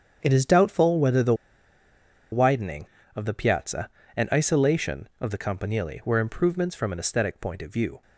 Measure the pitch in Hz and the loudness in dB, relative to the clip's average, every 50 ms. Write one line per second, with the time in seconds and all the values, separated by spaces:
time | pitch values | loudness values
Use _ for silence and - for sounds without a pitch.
0 | _ _ _ _ - 143 135 131 131 - 180 175 196 202 - - 160 170 170 165 | _ _ _ _ 2 2 4 4 4 6 6 6 6 4 4 2 2 4 4 2
1 | 143 131 123 131 120 120 113 - _ _ _ _ _ _ _ _ _ _ _ _ | 2 2 4 2 4 2 0 0 _ _ _ _ _ _ _ _ _ _ _ _
2 | _ _ _ _ _ _ 110 120 127 131 139 123 104 90 73 73 - _ _ _ | _ _ _ _ _ _ 0 2 2 2 2 0 -4 -8 -8 -10 -14 _ _ _
3 | _ _ _ - 104 110 101 - - 117 98 78 - - - 71 87 - _ _ | _ _ _ -6 -6 -6 -6 0 0 0 0 0 -2 -6 -8 -8 -8 -8 _ _
4 | _ _ - - 117 - - 147 156 - 165 147 135 139 160 160 - - 69 69 | _ _ -6 -6 -2 0 0 0 0 2 2 2 4 2 2 0 -2 -6 -8 -8
5 | - - _ _ - 113 101 - - 104 98 90 98 101 110 110 90 78 69 - | -12 -18 _ _ -6 -6 -6 -4 -4 -6 -6 -4 -4 -4 -2 -4 -4 -6 -8 -8
6 | - 117 117 113 110 110 - - 180 175 175 180 175 180 - - - 101 90 85 | -4 -2 0 0 0 -2 -2 0 -2 0 0 -2 -4 -4 -4 -6 -6 -4 -4 -6
7 | - - - 120 107 95 - _ - 95 85 90 82 76 - 113 117 90 - - | -6 -4 -2 -2 -2 -2 -4 _ -8 -8 -8 -8 -12 -6 -4 -4 -4 -4 -4 -12
8 | _ _ _ | _ _ _